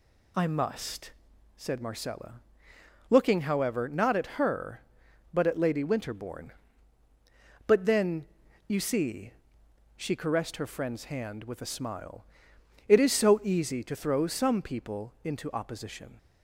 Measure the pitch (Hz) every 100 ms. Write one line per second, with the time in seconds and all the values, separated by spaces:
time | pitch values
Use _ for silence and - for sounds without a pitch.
0 | _ _ _ 185 170 156 127 - - -
1 | - - - - - - - 123 117 110
2 | 131 - - 120 - - - - - -
3 | - 254 247 185 143 147 131 117 127 147
4 | 233 202 - - 262 120 50 113 - -
5 | - - - 175 170 160 165 147 147 220
6 | 147 101 98 80 82 - _ _ - _
7 | _ _ _ _ - - - 214 190 220
8 | 185 160 147 _ - - - 202 - 233
9 | 139 101 104 - _ - - _ _ -
10 | - 175 160 160 160 - 143 - 127 117
11 | - 143 110 107 113 120 107 - 123 95
12 | - - - - - - _ - - 208
13 | 269 - 214 208 208 180 143 127 - 143
14 | 151 139 165 - 262 226 - 120 - 104
15 | 113 - 165 143 - 113 104 113 113 -
16 | - - _ _